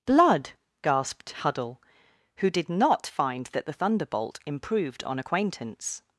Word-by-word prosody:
"Blood!" 325 +8 +7 0.3
gasped 135 -1 0
Huddle, 130 -4 -3 0.6
who 190 - +3
did 175 -3 -1
not 175 +2 +4
find 125 -1 -2
that - - -4
the 155 - -6
thunderbolt 185 - -1
improved 145 - -3
on 130 0 -4
acquaintance. 170 - -3
145 Hz, 125 wpm, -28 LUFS, 130-190 Hz, 0.6 s, Blood